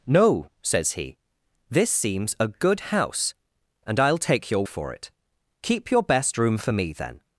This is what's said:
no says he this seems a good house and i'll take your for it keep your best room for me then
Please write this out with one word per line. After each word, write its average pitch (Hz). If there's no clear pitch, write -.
no 147
says -
he 67
this 180
seems 101
a 110
good 180
house -
and 107
i'll 143
take -
your 98
for 71
it -
keep -
your 233
best 131
room 117
for 113
me 95
then 62